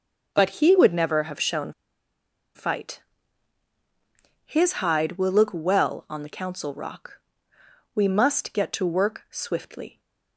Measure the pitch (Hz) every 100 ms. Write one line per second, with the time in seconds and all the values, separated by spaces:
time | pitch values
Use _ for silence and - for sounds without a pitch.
0 | _ _ _ - 190 - 311 381 240 170
1 | 165 156 151 151 - 156 147 - _ _
2 | _ _ _ _ _ - 175 156 - -
3 | _ _ _ _ _ _ _ _ _ _
4 | _ _ _ _ _ 302 349 - 180 156
5 | 156 175 185 196 214 170 160 196 139 -
6 | _ 151 147 - 185 180 147 135 - 170
7 | - - _ _ _ _ _ _ _ -
8 | 196 190 262 - - - 180 - 180 170
9 | 208 220 _ - - 165 - - - _
10 | _ _ _